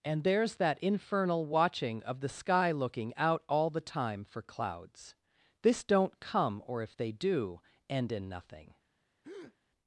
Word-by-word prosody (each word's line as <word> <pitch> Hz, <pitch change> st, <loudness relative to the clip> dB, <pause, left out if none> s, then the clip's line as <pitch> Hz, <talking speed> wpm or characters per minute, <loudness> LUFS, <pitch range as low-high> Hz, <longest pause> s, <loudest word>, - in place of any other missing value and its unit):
And 155 Hz, +1 st, -2 dB
there's 205 Hz, +3 st, +3 dB
that 155 Hz, -7 st, +1 dB
infernal 190 Hz, -3 st, +1 dB
watching 150 Hz, -7 st, +2 dB
of 125 Hz, +1 st, -6 dB
the 140 Hz, -, -2 dB
sky 180 Hz, +4 st, +3 dB
looking 125 Hz, -5 st, -4 dB
out 160 Hz, +2 st, +2 dB
all 155 Hz, +3 st, +3 dB
the 165 Hz, 0 st, -4 dB
time 120 Hz, -10 st, -4 dB
for -, -, -11 dB
clouds -, -, -9 dB, 0.5 s
this 230 Hz, +2 st, +4 dB
don't 190 Hz, -2 st, +3 dB
come 105 Hz, -1 st, 0 dB
or 120 Hz, -2 st, -5 dB
if 110 Hz, -, -10 dB
they 115 Hz, -2 st, -3 dB
do, 110 Hz, -, -1 dB, 0.3 s
end 130 Hz, -4 st, -2 dB
in 100 Hz, -4 st, -5 dB
nothing. 85 Hz, -4 st, -14 dB
150 Hz, 150 wpm, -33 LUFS, 115-180 Hz, 0.5 s, this